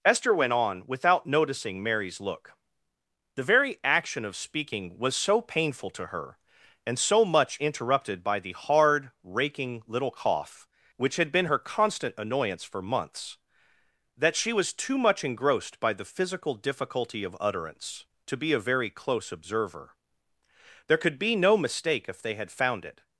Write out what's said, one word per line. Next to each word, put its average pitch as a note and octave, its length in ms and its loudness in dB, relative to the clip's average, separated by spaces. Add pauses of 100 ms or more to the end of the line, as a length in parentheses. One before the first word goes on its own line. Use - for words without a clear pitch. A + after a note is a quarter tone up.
Esther A#3 300 4
went C3+ 200 4
on, G2+ 340 2
without E3 400 2
noticing C3+ 580 0
Mary's G#2+ 380 -2
look. F#2+ 320 -6 (840)
The C3+ 80 -6
very B3 400 2
action C#3+ 420 0
of G2 100 -8
speaking G#2 640 -8
was C3 180 -2
so G#3+ 260 2
painful D#3 500 -4
to F2+ 160 -10
her, D#2 300 -10 (480)
and B2 120 -2
so G#3+ 280 6
much D#3 340 2
interrupted B2+ 640 -2
by G2+ 160 0
the F#2 140 -10
hard, D3 580 4 (120)
raking B2 640 -4
little B2 240 -2
cough, - 560 -4 (280)
which B2+ 200 0
had D#3+ 160 0
been F3+ 140 2
her D#3 160 0
constant - 580 -2
annoyance G#2+ 460 -2
for - 180 -8
months, G2 560 -6 (800)
that D#3+ 180 2
she A3+ 180 -2
was G3+ 200 0
too - 240 -4
much A3+ 260 2
engrossed B2+ 560 -2
by A2+ 140 0
the G2 120 -8
physical F3+ 500 -4
difficulty A#2+ 680 -6
of F2+ 160 -8
utterance, F2+ 680 -6 (200)
to C#3 120 -6
be D#3 140 -2
a C#3 80 4
very B2 300 -2
close - 420 -4
observer. F2+ 640 -6 (920)
"There D#3 100 6
could D#3 200 0
be A3 180 0
no G3 220 6
mistake D3 520 -2
if - 120 -12
they A2 140 -6
had G#2 160 -8
found A#2+ 340 -2
it. - 160 -16 (180)